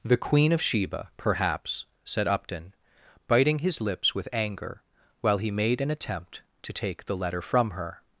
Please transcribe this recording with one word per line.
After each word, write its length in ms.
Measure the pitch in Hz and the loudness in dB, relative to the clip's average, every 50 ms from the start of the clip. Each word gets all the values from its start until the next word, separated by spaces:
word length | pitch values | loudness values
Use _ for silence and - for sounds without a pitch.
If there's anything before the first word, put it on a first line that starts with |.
| - | 4
"The 140 | 113 123 | 2 2
Queen 340 | - - - - 147 151 156 | 2 4 2 4 4 4 4
of 120 | 165 160 - | 2 2 0
Sheba, 480 | - - 107 95 76 - 85 - - _ | 0 0 0 0 -2 -4 -8 -8 -12 _
perhaps," 680 | - - 110 92 87 98 87 78 - _ - - - - _ _ _ _ | -2 0 0 2 2 0 0 0 -2 _ -6 -8 -8 -8 _ _ _ _
said 220 | - - 107 104 | -2 -2 0 2
Upton, 460 | 95 101 98 - - 92 80 82 95 - _ _ _ _ _ _ - - - _ | 0 0 0 -2 -6 -10 -10 -10 -14 -20 _ _ _ _ _ _ -20 -20 -20 _
biting 320 | - 117 123 135 147 151 147 | 2 4 4 4 4 2 0
his 200 | 147 185 160 - | 0 0 0 0
lips 360 | 113 104 92 - - - - | 0 -2 -2 0 -2 -2 0
with 120 | 101 95 - - | -2 -6 -4 -4
anger, 480 | 113 110 107 98 90 - - - - _ _ _ _ _ _ _ _ | -2 -2 -2 -4 -8 -8 -10 -10 -12 _ _ _ _ _ _ _ _
while 160 | - 107 104 | 2 2 4
he 140 | 95 107 107 | 4 2 -2
made 280 | 101 104 107 113 123 123 | 0 2 2 2 2 2
an 120 | 139 143 | 0 -2
attempt 500 | 151 - - - 98 85 90 _ - - _ _ _ _ - | -2 -4 -4 -4 -4 -6 -6 _ -20 -20 _ _ _ _ -12
to 100 | - 101 | -8 -6
take 320 | - - 98 90 - - | -4 -2 -4 -4 -6 -4
the 120 | - 101 | -4 -2
letter 240 | 92 92 87 90 90 | -2 -2 -2 -2 -4
from 300 | - - - 123 117 107 | -4 2 2 2 2 2
her. 300 | 87 90 85 85 - - _ _ _ _ | -2 -6 -8 -8 -10 -14 _ _ _ _